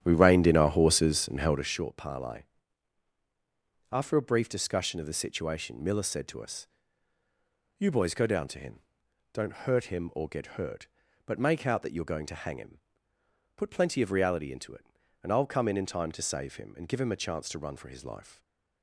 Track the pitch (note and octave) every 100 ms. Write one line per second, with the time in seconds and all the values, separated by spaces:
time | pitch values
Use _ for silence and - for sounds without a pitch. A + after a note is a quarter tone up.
0 | F2 E2+ F#2 F#2 E2+ D#2+ D2+ D#2+ D#2+ -
1 | D#2+ D2+ - C#2 D#2 C#2+ - - D2+ -
2 | - C2+ B1 A1+ - _ _ _ _ _
3 | _ _ _ _ _ _ _ _ _ B2+
4 | - D#3 A#2+ A#2 A#2 G2 - F#2+ - F2+
5 | D2+ D#2+ - - D#2+ D#2+ - A#1 E2 G#2
6 | F#2+ - C#2 A#1 G#1+ - - _ _ _
7 | _ _ _ _ _ _ _ _ G3+ C3
8 | F2 - A2+ F#2 C#2 - C2 G#1+ _ _
9 | _ _ _ - G#2+ - - B2+ - F2+
10 | E2+ - D#2 D2+ - - D#2 - - _
11 | _ _ - G#2+ C#3 D#3+ C3+ A2+ - D#2+
12 | D#2+ D#2+ D2 F2+ - C2 G#1 - _ _
13 | _ _ _ _ _ - G#3 - F3+ -
14 | G#2 G2 F#2 F2 C#2+ B1+ - - _ _
15 | _ _ F2 A2+ C#3 C3+ A2+ G2 F#2+ F2+
16 | E2 - - C#2+ C#2 - G1+ A1 E2+ C3+
17 | B2+ F#2+ - D#2+ - D#2+ D2 C2+ C2+ B1+
18 | B1 G1+ - - _ _ _ _